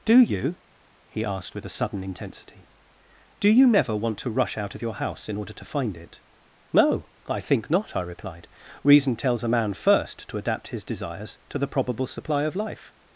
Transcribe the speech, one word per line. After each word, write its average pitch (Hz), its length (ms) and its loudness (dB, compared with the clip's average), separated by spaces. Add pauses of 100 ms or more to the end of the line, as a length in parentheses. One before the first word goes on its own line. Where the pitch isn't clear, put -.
Do 233 160 8
you,' 127 360 2 (540)
he 110 160 -4
asked 98 320 -6
with 101 100 -8
a - 120 -8
sudden 101 260 -2
intensity, 95 640 -10 (720)
'do 202 80 4
you 247 180 8
never 147 300 4
want 107 220 0
to 120 120 -4
rush 117 260 0
out 104 200 -6
of 107 60 -8
your 113 140 -4
house 117 320 -6
in 104 120 -4
order 104 160 -8
to - 120 -14
find 117 320 -4
it?' - 240 -18 (520)
"'No, 180 340 2 (200)
I 113 120 -2
think 113 320 -2
not,' 196 240 -2
I 95 60 0
replied; 87 480 -10 (340)
'reason 143 320 6
tells 120 300 0
a 113 40 0
man 113 240 2
first - 540 0
to - 100 -8
adapt 107 320 -4
his 110 140 -6
desires 98 560 -8 (100)
to 143 100 -6
the 135 100 0
probable 127 380 -2
supply 147 360 -4
of 156 140 -2
life. 202 360 -8 (220)